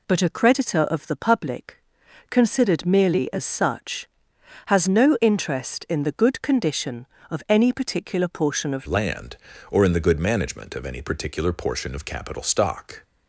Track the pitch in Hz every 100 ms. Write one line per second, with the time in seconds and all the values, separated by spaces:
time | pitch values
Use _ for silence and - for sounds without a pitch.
0 | - 180 175 - 233 262 - 175 156 156
1 | - - 220 233 143 120 - _ _ _
2 | _ - _ 247 233 - 214 160 175 196
3 | 190 156 127 139 - - 160 117 - -
4 | - _ _ _ _ - - 196 185 196
5 | 277 302 226 208 - 135 - - - 156
6 | 147 - 233 - - 269 170 - 143 120
7 | - _ - 160 - 214 247 247 262 180
8 | - 180 180 - 151 - 147 135 - 92
9 | 101 - 60 - - - - 95 95 85
10 | 82 76 92 113 69 53 52 65 65 60
11 | - - - - 82 87 - 62 67 67
12 | - 60 - - - - 101 - - -
13 | _ _